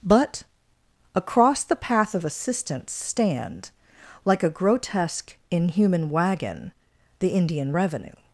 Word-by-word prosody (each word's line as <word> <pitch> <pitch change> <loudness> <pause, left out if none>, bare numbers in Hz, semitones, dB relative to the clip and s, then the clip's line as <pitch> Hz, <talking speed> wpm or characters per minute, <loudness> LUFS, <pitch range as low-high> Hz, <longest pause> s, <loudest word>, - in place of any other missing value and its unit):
But, 215 +9 +4 0.7
across 255 +3 +4
the 340 - +1
path 215 -7 +1
of 180 -4 -2
assistance 245 - -4
stand, 225 -5 -3 0.5
like 190 -1 +3
a 170 - +4
grotesque, 190 -1 -1
inhuman 175 -1 +2
wagon, 170 +3 -2 0.5
the 185 - +2
Indian 160 -7 0
Revenue. 175 -3 -2
190 Hz, 110 wpm, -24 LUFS, 170-215 Hz, 0.7 s, But